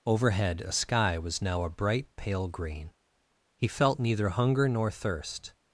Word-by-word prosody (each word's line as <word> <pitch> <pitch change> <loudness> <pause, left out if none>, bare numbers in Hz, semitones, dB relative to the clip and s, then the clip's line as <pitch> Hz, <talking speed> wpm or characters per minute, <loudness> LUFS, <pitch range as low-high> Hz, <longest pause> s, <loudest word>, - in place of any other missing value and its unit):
Overhead 105 -6 +2
a 95 - -8
sky 100 -2 +2
was 85 +2 -4
now 90 -2 -1
a 85 - -3
bright, 105 - -1
pale 95 -3 -3
green. 80 -3 -8 0.7
He 120 - 0
felt 135 +3 +2
neither 110 -4 +1
hunger 130 +8 +3
nor 110 -4 +1
thirst. - - -6
105 Hz, 155 wpm, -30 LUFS, 90-120 Hz, 0.7 s, hunger